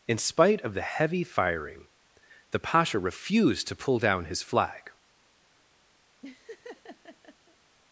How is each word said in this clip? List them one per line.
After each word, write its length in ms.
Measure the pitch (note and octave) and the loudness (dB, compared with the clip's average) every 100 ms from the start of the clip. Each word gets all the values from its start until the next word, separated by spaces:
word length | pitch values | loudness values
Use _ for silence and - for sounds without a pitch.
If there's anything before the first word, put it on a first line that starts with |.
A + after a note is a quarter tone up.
| - | 0
In 100 | A2+ | 2
spite 440 | - - F3+ G#3+ | 2 6 4 4
of 120 | A#2 | -2
the 80 | F#2+ | -4
heavy 420 | - - D#3 F3+ | -4 0 0 0
firing 640 | E3 - F2+ E2 D2 - - _ _ _ _ - _ | -2 2 2 0 -6 -14 -20 _ _ _ _ -20 _
the 100 | - | -6
Pasha 400 | - E3 E3 G#2 | 0 0 2 -2
refused 680 | F2+ - - A3 F3 F#2+ - | -4 -6 0 2 4 2 -4
to 80 | |
pull 220 | G2 - A#2+ | -6 -2 2
down 260 | A2 F#2 | 2 0
his 160 | E2 F2+ | -2 -6
flag. 500 | - A#2 F#2+ - - _ _ _ _ _ _ _ _ _ _ _ _ _ C4+ B3+ - G#4 B4 - A4 - - - - _ _ _ _ _ _ | 0 0 0 -4 -20 _ _ _ _ _ _ _ _ _ _ _ _ _ -20 -20 -20 -18 -18 -20 -20 -20 -20 -20 -20 _ _ _ _ _ _